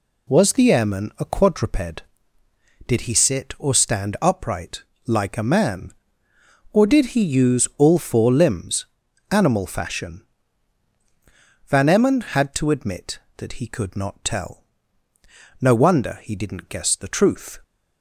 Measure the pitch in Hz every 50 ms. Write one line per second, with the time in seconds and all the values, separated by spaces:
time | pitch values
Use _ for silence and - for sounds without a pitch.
0 | _ _ _ _ _ - 127 156 202 202 - - 247 247 175 123 110 104 98 95
1 | 104 - _ - 151 _ - - 196 196 - - - - - - 87 85 78 -
2 | - _ _ _ _ _ _ _ _ _ _ _ _ _ _ _ - - 123 110
3 | - 123 110 - - - 131 135 - _ - - - 143 127 - - - 120 98
4 | 101 104 98 - - 175 185 _ - 120 101 87 85 - - - _ _ _ _
5 | _ - 113 107 101 95 - 110 107 117 160 214 208 131 95 90 - - _ _
6 | _ _ _ _ _ _ _ _ _ _ _ _ _ - - 208 208 208 285 302
7 | 262 240 - 240 208 165 131 131 127 123 123 120 - - _ - 143 151 180 160
8 | - - - 117 110 123 127 139 175 147 101 82 90 - - - - _ _ _
9 | _ _ _ _ _ _ 190 208 196 143 117 101 92 - - - 87 - - -
10 | 95 87 87 95 _ _ _ _ _ _ _ _ _ _ _ _ _ _ _ _
11 | _ _ _ _ _ _ _ _ _ _ _ _ _ - - 135 139 147 180 214
12 | 240 269 269 254 - - - 139 139 143 _ - 156 151 151 127 - 101 90 -
13 | _ - - - _ _ _ - - - - - 123 - - - 104 92 - 98
14 | 98 101 - _ _ - 117 101 82 - - _ _ _ _ _ _ _ _ _
15 | _ _ _ _ _ _ _ - - _ _ - 127 131 123 110 135 180 190 139
16 | 104 87 - - - - 110 92 107 101 95 90 - _ - 92 - - - _
17 | - - - - 202 175 107 - - - - - _ _ _ _ _ _ _ _